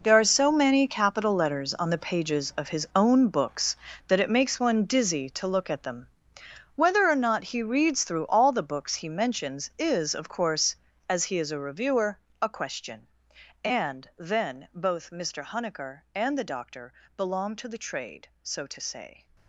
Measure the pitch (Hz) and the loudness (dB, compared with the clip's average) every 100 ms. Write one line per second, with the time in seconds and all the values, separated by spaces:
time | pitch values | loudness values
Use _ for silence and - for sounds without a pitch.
0 | 214 220 214 - 285 311 277 269 269 - | 8 8 8 4 4 6 6 6 4 2
1 | 202 208 214 190 156 143 139 - 170 165 | 0 2 0 2 2 0 -6 -2 -2 -2
2 | - 175 156 147 139 - 147 156 - - | -2 -2 0 -2 -2 -6 -6 -6 0 2
3 | 226 262 240 151 123 - - - - - | 6 6 4 2 -2 -2 -6 -6 -14 -18
4 | - 190 190 233 262 - 240 220 202 262 | 0 2 4 2 0 0 2 2 2 2
5 | 214 156 135 - 190 185 185 147 131 123 | 2 -2 -6 -6 -2 -2 -2 -6 -6 -12
6 | 127 _ _ - - - - - 339 403 | -16 _ _ -20 -20 -20 -14 2 2 4
7 | 370 285 240 220 - 240 220 262 320 269 | 4 4 2 0 -2 -4 0 2 2 0
8 | - 165 - 208 269 240 151 147 - - | -2 -4 2 6 6 4 -2 -6 -4 -6
9 | 165 160 240 226 143 139 - - 320 214 | -6 -2 -2 0 -6 -6 -12 -4 0 0
10 | 151 - 160 - 170 156 - - _ _ | 0 -4 -8 -2 0 2 -2 -2 _ _
11 | - 180 - 180 151 151 139 147 262 254 | -4 -2 -2 -4 -4 -6 -8 -4 0 0
12 | 208 196 _ _ 214 - 143 - - 113 | 0 -4 _ _ -6 -4 -8 -8 -12 -14
13 | _ _ _ - - _ 220 247 156 131 | _ _ _ -20 -20 _ -2 -2 -2 -6
14 | 135 - 170 220 175 127 - 180 185 170 | -16 -16 -4 -2 -2 -8 -14 -4 -2 -2
15 | - 170 170 - 139 220 233 - 135 143 | -8 -8 -8 -8 -8 -6 -8 -10 -12 -12
16 | _ 196 240 285 196 131 120 127 120 _ | _ -4 -2 -2 -4 -8 -8 -16 -16 _
17 | _ - 190 185 202 214 240 226 - 147 | _ -6 -4 -2 -4 -8 -12 -12 -8 -8
18 | 117 73 - _ - - 139 - - 123 | -8 -14 -20 _ -10 -8 -10 -10 -10 -12
19 | - - _ _ | -18 -20 _ _